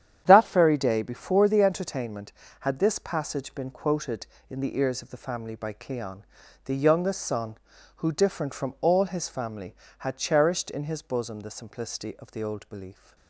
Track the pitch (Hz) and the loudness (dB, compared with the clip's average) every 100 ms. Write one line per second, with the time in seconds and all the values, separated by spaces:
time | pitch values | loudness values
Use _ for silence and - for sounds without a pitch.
0 | _ _ - 196 - 190 165 147 131 113 | _ _ 8 8 10 4 6 6 2 0
1 | 107 120 - 190 208 208 196 185 185 139 | -2 -10 0 2 4 4 4 0 -6 -6
2 | 117 104 101 _ - - 139 135 202 - | -6 -8 -12 _ -20 -6 -4 2 0 0
3 | - 165 151 143 - - 131 - 151 151 | -4 -6 -4 -6 -6 -10 -10 -4 -2 0
4 | - 113 - - _ 131 135 123 135 123 | -2 -8 -10 -20 _ -6 -4 0 0 -2
5 | - 127 - 120 113 110 110 107 - 127 | -10 -12 -8 -8 -8 -8 -8 -8 -8 -8
6 | 101 95 - - - - - 135 147 165 | -8 -10 -18 -20 -20 -16 -6 2 4 4
7 | 180 190 - 123 113 107 _ - - _ | 0 -4 -4 -4 -4 -12 _ -20 -20 _
8 | 165 151 - - 143 - 131 - 160 185 | -4 2 2 2 -6 -4 -8 0 2 4
9 | 190 180 - - 117 107 90 - - _ | 2 -4 -6 -6 -6 -6 -12 -14 -20 _
10 | 135 - - 151 160 180 - - 147 156 | -8 -6 2 4 4 2 -6 -6 -6 -8
11 | _ 123 113 107 104 - 110 - 113 - | _ -4 -4 -8 -10 -12 -14 -10 -8 -6
12 | 110 - 117 113 107 107 - 104 95 - | -8 -10 -12 -6 -6 -6 -10 -12 -14 -16
13 | - _ | -20 _